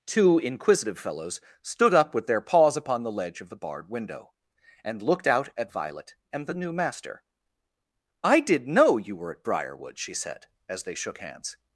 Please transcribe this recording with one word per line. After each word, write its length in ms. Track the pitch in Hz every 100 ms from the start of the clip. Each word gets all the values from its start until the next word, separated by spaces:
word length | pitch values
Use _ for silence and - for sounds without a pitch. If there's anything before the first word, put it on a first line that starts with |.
Two 340 | - 220 185 165
inquisitive 600 | 123 131 - 196 107 87
fellows 420 | 85 78 85 - _ _
stood 320 | - - 233
up 200 | 170 -
with 140 | 117 -
their 140 | 110
paws 340 | - 175 156
upon 280 | 147 - 123
the 80 | 117
ledge 300 | 104 87 -
of 80 | 92
the 60 |
barred 340 | - 82 73 82
window, 440 | 117 107 117 - _ _ _ _ _
and 180 | - 110
looked 260 | 110 170 143
out 220 | 123 - -
at 140 | 117
Violet 440 | 92 76 73 - _ _
and 140 | 147 147
the 60 |
new 200 | 165 175
master. 500 | 170 160 - - - _ _ _ _ _ _ _ _ _ _
"I 160 | 180 302
did 280 | 285 151 123
know 300 | 185 302 113
you 180 | 98
were 160 | 90 85
at 120 | 76
Briarwood," 540 | 117 85 67 69 65 -
she 160 | -
said, 340 | - - - _ _ -
as 160 | 92
they 120 | 92
shook 240 | 85 110 -
hands. 380 | 87 62 - - _